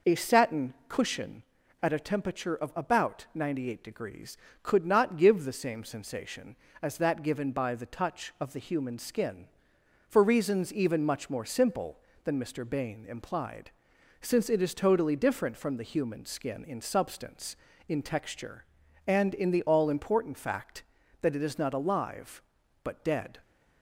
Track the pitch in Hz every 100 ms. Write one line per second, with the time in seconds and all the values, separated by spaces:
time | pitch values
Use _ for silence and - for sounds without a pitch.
0 | - 165 - 233 233 156 127 - _ -
1 | 240 - 107 104 - _ _ _ 165 151
2 | - 202 185 180 180 160 151 - 151 233
3 | 135 - - 160 143 135 127 107 - -
4 | 110 - - - - _ - 202 170 202
5 | 254 165 185 208 135 - 135 110 107 110
6 | 95 104 - - 95 - _ - 151 -
7 | 165 165 151 143 139 131 127 120 123 -
8 | 180 - - _ 139 143 - 165 127 120
9 | - - 160 92 90 _ _ _ _ _
10 | _ 214 202 233 202 196 170 - 180 165
11 | 151 139 - 131 107 - 247 117 85 -
12 | _ _ - 143 117 - 117 139 120 107
13 | 107 117 - 175 123 110 - _ _ _
14 | _ _ - 247 220 220 180 - 190 185
15 | 156 143 170 - 139 113 151 123 113 156
16 | 127 104 - - 131 107 160 117 - 196
17 | 180 - 117 - - - _ _ - 151
18 | - 156 - - 107 - _ _ _ _
19 | - 190 196 - 180 175 165 156 156 147
20 | - 214 160 135 - 98 - - _ _
21 | _ _ 170 143 151 139 143 135 156 196
22 | 117 - 127 - _ _ _ _ - -
23 | - 143 - - _ _ _ _